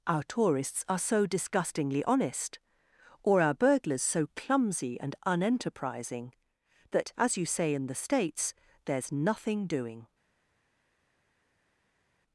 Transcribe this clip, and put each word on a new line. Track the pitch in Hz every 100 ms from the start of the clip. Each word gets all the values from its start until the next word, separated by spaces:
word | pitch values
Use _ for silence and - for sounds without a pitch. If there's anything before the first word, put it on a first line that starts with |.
| -
Our | 160
tourists | - 233 208 135 143 - -
are | 185
so | - 220 202
disgustingly | 185 - 196 170 - 139 139
honest, | - 262 160 - - - _ _ _ _ - -
or | 214 196
our | 156
burglars | 147 254 277 160 131
so | - 170 151 -
clumsy | - 269 226 180 127 120
and | 139 - 190
unenterprising, | 175 196 247 - - 131 120 117 123 123 _ _ _ _ _ _
that, | 185 - -
as | 247 -
you | 165
say | - 160
in | 143 131
the | 131
States, | - 269 170 - - - _ _ -
'there's | 135 -
nothing | 143 165 220 - 208 185
doing.'" | 143 117 113 113 _ _ _ _ _ _ _ _ _ _ _ _ _ _ _ _ _ _ _ _ _ _